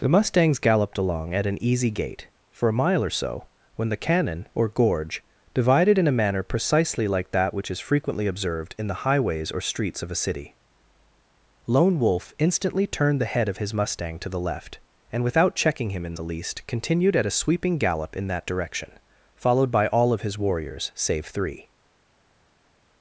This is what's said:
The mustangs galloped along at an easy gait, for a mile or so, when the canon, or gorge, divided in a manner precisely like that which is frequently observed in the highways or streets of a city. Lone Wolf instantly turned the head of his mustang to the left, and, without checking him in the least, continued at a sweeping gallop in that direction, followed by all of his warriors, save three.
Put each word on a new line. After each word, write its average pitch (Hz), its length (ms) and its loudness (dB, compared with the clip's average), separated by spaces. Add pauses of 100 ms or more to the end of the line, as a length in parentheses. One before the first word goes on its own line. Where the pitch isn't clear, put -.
The 131 80 0
mustangs 165 480 4
galloped 107 400 4
along 87 380 -2
at 101 100 0
an 101 160 -2
easy 123 300 2
gait, 73 360 -6 (220)
for - 200 0
a 110 100 0
mile 151 240 2
or 90 80 -2
so, 64 340 -4 (300)
when 113 140 -2
the 107 140 -4
canon, 113 520 0
or 113 120 2
gorge, 92 560 0 (300)
divided 156 460 4
in 170 80 4
a 135 100 2
manner 101 240 0
precisely 123 680 0
like 95 240 0
that 95 220 2
which 98 160 -6
is 92 100 -6
frequently 113 460 -2
observed 90 540 -4
in 110 80 -4
the 98 180 -6
highways 98 460 0
or 92 100 -4
streets - 400 -4
of 87 80 -8
a 87 120 -4
city. 73 340 -6 (1120)
Lone 160 320 4
Wolf 98 400 0
instantly 180 480 0
turned 143 340 0
the 113 120 -2
head 113 140 2
of 98 100 -4
his 107 180 -6
mustang 87 420 -4
to 90 120 -8
the 90 100 -4
left, 85 400 -6 (320)
and, 120 120 -2
without 160 320 2
checking 131 360 0
him 95 120 -6
in 85 120 -6
the 82 80 -6
least, 82 420 -6
continued 175 500 0
at 113 120 2
a 98 100 -2
sweeping 180 400 0
gallop 85 400 -2
in 98 80 -4
that 92 220 -4
direction, 92 460 -6 (420)
followed 127 340 2
by 110 160 4
all 120 280 2
of 110 80 -2
his 101 140 -6
warriors, 85 580 -4
save 78 320 -2
three. - 440 -6 (1300)